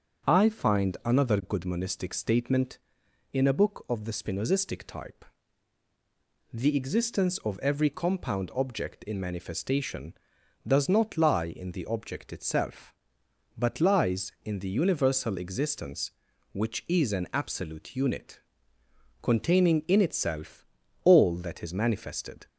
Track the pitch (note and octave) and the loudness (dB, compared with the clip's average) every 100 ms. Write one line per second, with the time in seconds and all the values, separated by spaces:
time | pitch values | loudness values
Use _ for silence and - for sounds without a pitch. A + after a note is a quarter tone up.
0 | _ _ - E3+ G#3+ G#3+ A2+ G2+ G2 - | _ _ 2 4 4 2 2 4 2 0
1 | A#2 B2+ C3 G#2 - G2 F2+ F2 F#2 - | 2 2 4 2 0 -4 -2 -2 -4 -4
2 | F#2 - - A#2+ A#2+ C3 B2+ - _ _ | -6 -6 0 0 2 0 0 -6 _ _
3 | _ _ _ C3+ C3+ C#3+ G#3 - - A2+ | _ _ _ 0 2 4 0 0 -4 -4
4 | G#2+ - - F#2+ A#2 F#3+ - - - D#2 | -4 -6 -4 -2 0 -2 -2 -8 -8 -10
5 | A#1 _ - _ _ _ _ _ _ _ | -12 _ -20 _ _ _ _ _ _ _
6 | _ _ _ _ _ A2+ C3+ C#3+ C3 G3+ | _ _ _ _ _ 0 0 0 0 -2
7 | A#3 - F#3 F3+ G#2+ F#2+ C#3 C#3+ D3+ - | 0 0 0 0 -4 -2 -2 0 0 0
8 | F3 F#3+ - G2 F#2 - C3+ A#2 D#2 - | -2 0 -2 -2 -2 -2 -4 -4 -8 -8
9 | - G2+ F#2 F2 - G2 - C#3 C3+ C#2+ | -6 -4 -4 -6 -6 -8 -2 -4 -2 -8
10 | D2+ - _ _ _ _ G#2+ C#3 C#3 G#3 | -10 -14 _ _ _ _ 0 0 2 0
11 | A3 D#3+ D#3+ F#2+ E2+ - F2+ F#2 E2+ A2+ | 0 0 2 2 -2 -6 -8 -6 -6 -6
12 | - - - - - D3 F#2+ - - _ | -6 -12 -10 -10 -4 -2 -2 -8 -20 _
13 | _ _ _ _ _ - A#2 - F3 G3 | _ _ _ _ _ -4 -4 0 2 4
14 | G2+ F#2 - _ G#2+ G2+ F#2+ G#2 F#3 D#3 | 2 -2 -6 _ -8 -4 -2 0 0 2
15 | C3+ - A2+ F#2+ F#2 F#2+ D3+ - D2 C#2 | 2 2 -2 -4 -4 -4 -4 -4 -8 -8
16 | - _ _ _ _ F#2+ A2 - - F3+ | -10 _ _ _ _ -4 -4 -4 -2 0
17 | B2 F#2+ F2 C3+ C#3+ - E2+ D#2+ - C3 | 2 -2 -2 -4 -6 -6 -6 -8 -10 -2
18 | C3+ E2 - - _ _ _ _ _ _ | -2 -2 -8 -20 _ _ _ _ _ _
19 | _ _ - A2+ - F#3 F3+ D#3+ - G3+ | _ _ 0 0 4 4 4 2 4 2
20 | F#3 - F#2 D#2 D#2+ - _ _ _ _ | 2 0 -4 -4 -8 -16 _ _ _ _
21 | F3+ F3 F#2+ F2 F2 - D#2+ F#2 A#2 G#2 | 8 8 8 2 -6 -8 -6 -2 0 -2
22 | - - - - - | -4 -10 -10 -14 -20